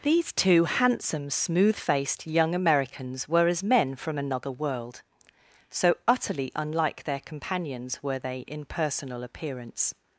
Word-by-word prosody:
These 330 +3 +3
two 175 -3 +6
handsome, 170 - +1
smooth 185 +9 +3
faced 140 -6 -1
young 160 +1 +2
Americans 135 -6 0
were 170 +1 +5
as 175 +1 +1
men 200 - +3
from 150 +3 -5
another 140 -1 -3
world, 125 -3 -5 0.7
so 175 -1 +3
utterly 145 - +1
unlike 155 +1 -1
their 140 -2 -3
companions 145 -5 -5
were 135 -2 -2
they 130 0 -6
in 150 +1 -8
personal 140 -5 -3
appearance. 125 -2 -4
150 Hz, 135 wpm, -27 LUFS, 135-170 Hz, 0.7 s, two